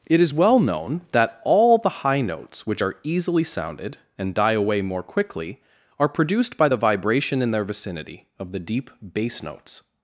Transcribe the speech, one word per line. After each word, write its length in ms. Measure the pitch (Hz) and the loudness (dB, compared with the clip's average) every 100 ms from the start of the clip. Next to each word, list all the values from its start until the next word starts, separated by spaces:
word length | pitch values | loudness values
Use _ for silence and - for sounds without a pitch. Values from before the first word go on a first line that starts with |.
| _ | _
It 120 | 165 | 4
is 140 | 170 | 4
well 280 | 147 196 254 | 4 4 6
known 420 | 131 78 82 170 - | 4 0 -4 -6 -2
that 300 | 120 113 - | 2 2 -2
all 340 | - 185 233 226 | 2 4 6 4
the 120 | 220 | 2
high 320 | - 139 139 | -2 0 0
notes 440 | 110 78 - - | -2 -6 -12 -10
which 180 | - 107 | -6 -2
are 160 | 95 - | -2 -2
easily 400 | 151 175 175 170 | -4 -2 0 0
sounded, 540 | 160 - 80 78 113 143 _ - | -2 -4 -6 -8 -12 -12 _ -6
and 180 | 95 92 | -4 0
die 180 | 107 | 2
away 280 | 110 104 104 | 2 0 0
more 220 | 98 92 | -2 -6
quickly, 580 | - - 202 - 82 - _ _ _ - | -4 -4 -4 -6 -10 -12 _ _ _ -2
are 100 | 151 | 0
produced 480 | - 156 214 240 - | 2 0 0 -2 0
by 120 | 151 | 2
the 100 | 123 | 4
vibration 640 | 110 101 98 127 - 135 | 2 2 0 0 0 -2
in 100 | 123 | 0
their 140 | 107 | 0
vicinity 600 | 101 101 104 85 76 78 _ _ | -2 -6 -8 -10 -12 -18 _ _
of 140 | 90 | -8
the 80 | 92 | -8
deep 320 | 85 117 - _ | -4 -6 -6 _
bass 400 | 98 107 117 - | -8 -6 -4 -6
notes. 440 | 76 - - - _ _ | -12 -12 -16 -16 _ _